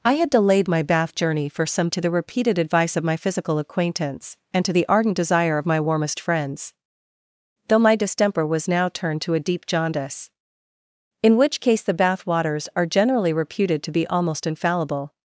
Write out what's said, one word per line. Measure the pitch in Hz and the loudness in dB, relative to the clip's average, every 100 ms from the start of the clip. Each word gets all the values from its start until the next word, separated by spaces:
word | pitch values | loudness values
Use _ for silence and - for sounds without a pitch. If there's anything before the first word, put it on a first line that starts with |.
I | 233 | 0
had | 294 330 | 0 2
delayed | 233 196 196 185 | 4 4 4 2
my | 165 | 0
Bath | 156 165 160 | 2 0 0
journey | - 165 156 147 | -2 -2 0 -4
for | - 160 | -4 -2
some | - 170 | 0 -2
to | 175 | 0
the | 175 | 0
repeated | 170 - - 240 180 | -2 -2 -2 0 0
advice | 160 170 170 | 0 0 0
of | 175 | -2
my | 160 160 | -2 -2
physical | 196 185 175 151 | -2 -4 -2 -4
acquaintance, | 147 - 175 - 147 139 - - _ | -2 -2 -2 -2 -6 -6 -16 -20 _
and | 185 | -2
to | 185 | 2
the | 175 - | 0 2
ardent | 202 226 180 | 2 2 -2
desire | 170 170 170 151 | 0 2 2 0
of | 160 | 0
my | 160 | 0
warmest | 156 156 151 - | 0 0 -2 -4
friends, | - 165 139 - - _ _ _ _ _ _ _ _ _ - | -4 -2 -4 -8 -14 _ _ _ _ _ _ _ _ _ 0
though | 220 | 4
my | 226 220 | 4 4
distemper | 202 - 208 175 156 | 0 0 0 0 -2
was | 160 170 | -2 0
now | 175 180 | 0 0
turned | - 170 156 | -2 -4 -4
to | - | -2
a | 160 | -2
deep | 147 180 - | 0 -4 -2
jaundice; | 170 165 156 139 - - _ _ _ _ _ _ _ _ _ | -2 -2 -4 -6 -12 -16 _ _ _ _ _ _ _ _ _
in | 226 226 | 4 6
which | 277 - | 4 2
case | 247 226 | 0 0
the | - | 0
Bath | 175 185 190 - | 0 0 0 -2
waters | 165 160 151 - - | -2 0 -4 -4 -4
are | 170 | 0
generally | 190 226 254 180 | 2 2 2 0
reputed | 156 156 - 190 156 | 0 -2 -2 0 0
to | - | -2
be | 160 160 | -4 0
almost | 175 170 151 170 | -2 -2 -2 -6
infallible. | 156 175 175 147 143 139 _ _ | -2 -2 -2 -2 -4 -8 _ _